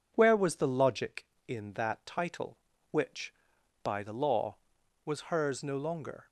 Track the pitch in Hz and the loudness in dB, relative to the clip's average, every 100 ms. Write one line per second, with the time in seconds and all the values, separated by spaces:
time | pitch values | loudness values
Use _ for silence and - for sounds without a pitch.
0 | _ - 226 220 185 - 143 127 135 110 | _ 6 8 8 4 0 -2 4 4 4
1 | 113 - _ _ - 120 104 98 113 107 | -6 -8 _ _ -10 -8 -8 -4 -4 -4
2 | - - 175 - - - _ _ _ 151 | -6 -6 -6 -6 -10 -10 _ _ _ -2
3 | - - - _ _ _ _ _ 113 101 | -2 -8 -14 _ _ _ _ _ -4 -4
4 | 101 110 147 110 - - _ _ _ _ | -6 -4 0 0 -2 -8 _ _ _ _
5 | - 147 - 170 147 131 143 139 151 165 | -8 -8 -4 -2 -2 -4 -6 -4 -4 -6
6 | 127 - - | -10 -14 -18